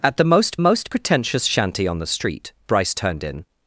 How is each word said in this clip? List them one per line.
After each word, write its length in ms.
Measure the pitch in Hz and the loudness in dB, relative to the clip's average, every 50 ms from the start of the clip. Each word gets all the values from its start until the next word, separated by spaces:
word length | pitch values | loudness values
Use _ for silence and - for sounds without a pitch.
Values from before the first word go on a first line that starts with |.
| - | 0
At 140 | 139 135 | 0 2
the 60 | - 165 | 2 4
most 340 | 165 170 196 226 - - | 4 4 4 4 0 -2
most 320 | - 170 175 220 - - - | 2 4 4 4 2 -2 -6
pretentious 560 | - 247 - - 175 131 117 - - 127 - | -6 -6 0 0 0 0 0 0 -2 -2 -2
shanty 420 | - - 123 107 92 87 - 98 | 0 0 0 0 0 0 -2 -2
on 120 | 90 87 82 | 0 0 -2
the 80 | 80 | -4
street 460 | - - - - 104 76 - - - _ _ _ | -4 -4 -2 -2 -4 -4 -4 -12 -18 _ _ _
Bryce 280 | - 113 101 95 - - | 0 2 2 2 0 -4
turned 280 | - 101 95 85 76 78 | -2 -2 -2 -2 -2 -6
in. 220 | 76 65 76 - _ _ _ _ | -8 -8 -10 -14 _ _ _ _